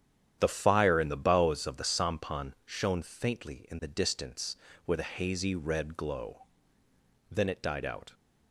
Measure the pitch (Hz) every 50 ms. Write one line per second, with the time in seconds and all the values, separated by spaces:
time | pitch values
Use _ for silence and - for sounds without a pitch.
0 | _ _ _ _ _ _ _ _ 92 - - - - 101 98 104 104 95 85 82
1 | 78 76 73 69 67 90 90 90 85 80 76 71 - 80 76 76 80 - - -
2 | 92 85 82 80 - - 78 71 71 67 - _ _ - - - - 98 92 87
3 | 82 - - - - 120 120 - - 85 67 62 - - - 82 82 73 73 -
4 | 92 - - - 71 64 60 - - - - _ - - - - _ - 85 78
5 | 76 - - - 90 92 92 90 92 98 92 87 71 78 80 80 78 76 80 -
6 | 80 76 71 64 57 53 - - - _ _ _ _ _ _ _ _ _ _ _
7 | _ _ _ _ _ _ - 104 101 95 90 - - 82 73 71 65 64 57 50
8 | - - - _ _ _ _ _ _ _